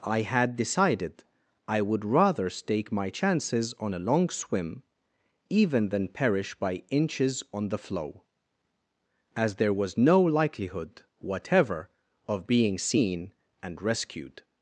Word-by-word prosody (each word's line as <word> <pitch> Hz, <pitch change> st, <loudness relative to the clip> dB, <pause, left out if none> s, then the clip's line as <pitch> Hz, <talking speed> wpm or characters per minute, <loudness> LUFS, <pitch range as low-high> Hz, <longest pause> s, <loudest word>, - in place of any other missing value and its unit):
I 110 Hz, +2 st, 0 dB
had 125 Hz, +3 st, +1 dB
decided 115 Hz, -1 st, 0 dB, 0.4 s
I 110 Hz, -1 st, +1 dB
would 105 Hz, +1 st, -1 dB
rather 135 Hz, -, +3 dB
stake 105 Hz, +3 st, -4 dB
my 100 Hz, -2 st, -2 dB
chances 120 Hz, -, 0 dB
on 105 Hz, -2 st, -3 dB
a 90 Hz, -, -5 dB
long 170 Hz, -, +2 dB
swim 85 Hz, -, -5 dB, 0.7 s
even 160 Hz, -, +3 dB
than 100 Hz, -1 st, -1 dB
perish 95 Hz, +2 st, -1 dB
by 90 Hz, -2 st, -4 dB
inches 140 Hz, -3 st, 0 dB
on 105 Hz, 0 st, -3 dB
the -, -, -4 dB
floe, -, -, -8 dB, 1.1 s
as 110 Hz, -3 st, -1 dB
there 105 Hz, -1 st, +3 dB
was 100 Hz, -2 st, -3 dB
no 175 Hz, +10 st, +7 dB
likelihood 150 Hz, -, -1 dB, 0.2 s
whatever -, -, +1 dB, 0.4 s
of 100 Hz, -5 st, -4 dB
being 115 Hz, -6 st, +3 dB
seen 90 Hz, +1 st, 0 dB, 0.3 s
and 90 Hz, -2 st, -10 dB
rescued. 115 Hz, +2 st, -4 dB
110 Hz, 130 wpm, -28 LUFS, 95-130 Hz, 1.1 s, no